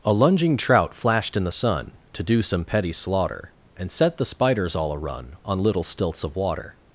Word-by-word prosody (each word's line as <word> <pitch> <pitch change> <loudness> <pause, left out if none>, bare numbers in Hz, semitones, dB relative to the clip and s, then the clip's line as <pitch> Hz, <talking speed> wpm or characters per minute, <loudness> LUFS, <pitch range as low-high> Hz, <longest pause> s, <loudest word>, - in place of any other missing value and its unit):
A 105 - +3
lunging 160 - +4
trout 125 +1 +4
flashed 115 -3 0
in 100 - 0
the 90 - -3
sun, - - -1 0.2
To - - -7
do 115 0 +3
some 90 -4 0
petty 100 -5 -1
slaughter, 90 +1 -2 0.2
And 90 0 -7
set 165 0 +2
the 135 - -1
spiders 115 -11 +1
all 80 -1 -2
a 75 - -6
run 70 +1 -10
On 95 -1 -2
little 100 -6 +1
stilts 85 - -2
of - - -6
water. 95 0 -4
95 Hz, 205 wpm, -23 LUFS, 85-115 Hz, 0.2 s, lunging